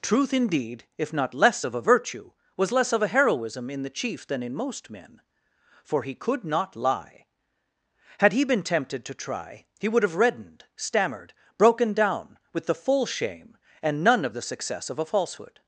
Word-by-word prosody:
Truth, 270 +6 +2
indeed, 150 - -1
if 155 0 -4
not 130 -4 -2
less 220 - +5
of 120 - -4
a 120 - -3
virtue, 245 +3 +2 0.2
was 190 +3 0
less 250 -1 +2
of 225 - +2
a 210 - +3
heroism 130 - +1
in 140 -1 -6
the 135 - -5
chief 240 - -5
than 135 -3 -4
in 120 0 -7
most 245 - -7
men, 105 - -18 0.6
for - - -2
he 135 - -7
COULD 245 - -3
NOT 160 +5 -2
lie. 130 +1 -3 0.9
Had 205 0 +7
he 275 +5 +3
been 255 -9 +1
tempted 140 -8 -2
to - - -9
try, - - -9
he 210 - -1
would 235 0 +3
have 175 -5 +1
reddened, 140 - 0
stammered, - - -2 0.2
broken 230 +1 +6
down, 205 -3 0 0.2
with 165 - -5
the 165 - +1
full 265 +8 +1
shame, 85 - -6 0.2
and 150 0 -1
none 245 +4 +6
of - - -5
the - - -8
success - - -6
of - - -8
a - - 0
falsehood. - - -4
190 Hz, 190 wpm, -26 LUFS, -, 0.9 s, Had